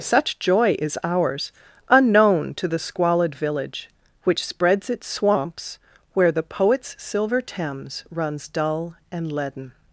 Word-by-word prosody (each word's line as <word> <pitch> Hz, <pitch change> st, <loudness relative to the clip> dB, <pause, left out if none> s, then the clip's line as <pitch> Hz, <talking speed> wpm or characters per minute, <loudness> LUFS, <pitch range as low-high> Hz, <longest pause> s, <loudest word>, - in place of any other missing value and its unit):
Such 255 Hz, +5 st, +2 dB
joy 200 Hz, +3 st, +4 dB
is 150 Hz, 0 st, -3 dB
ours, 170 Hz, -4 st, -1 dB, 0.4 s
unknown 215 Hz, -, +6 dB
to 180 Hz, -, -3 dB
the 165 Hz, -1 st, -2 dB
squalid 170 Hz, -2 st, +1 dB
village 150 Hz, -1 st, -5 dB, 0.3 s
which 180 Hz, -2 st, +1 dB
spreads 190 Hz, +6 st, +1 dB
its 245 Hz, -, -5 dB
swamps 205 Hz, -5 st, -1 dB, 0.3 s
where 180 Hz, -3 st, +5 dB
the 160 Hz, 0 st, -2 dB
poet's 205 Hz, +10 st, 0 dB
silver 215 Hz, +4 st, -1 dB
Thames 150 Hz, -, -8 dB
runs 150 Hz, -3 st, -5 dB
dull 160 Hz, +1 st, -3 dB, 0.2 s
and 165 Hz, -3 st, -6 dB
leaden. 135 Hz, -3 st, -6 dB
170 Hz, 135 wpm, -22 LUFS, 155-205 Hz, 0.4 s, unknown